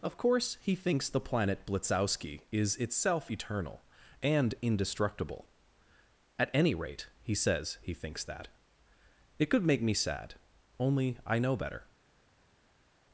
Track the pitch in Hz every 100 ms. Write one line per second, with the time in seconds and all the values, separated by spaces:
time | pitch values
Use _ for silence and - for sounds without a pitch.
0 | 175 - 240 247 - - - 185 175 139
1 | - 131 - 123 98 98 - 95 - 95
2 | 98 - - 73 - 107 104 - 117 -
3 | 202 170 - 110 - 104 80 - _ -
4 | - - 139 151 120 - 117 104 95 -
5 | 104 - 90 82 - _ _ _ _ -
6 | _ _ _ - 123 135 170 85 71 69
7 | - _ - 101 110 80 78 - - 85
8 | 78 76 - 73 - _ _ _ _ _
9 | _ _ _ - 151 262 165 139 113 101
10 | - 71 53 - _ _ _ - 131 139
11 | 131 117 - 117 131 123 71 57 - _
12 | _ _ _ _ _ _ _ _ _ _
13 | _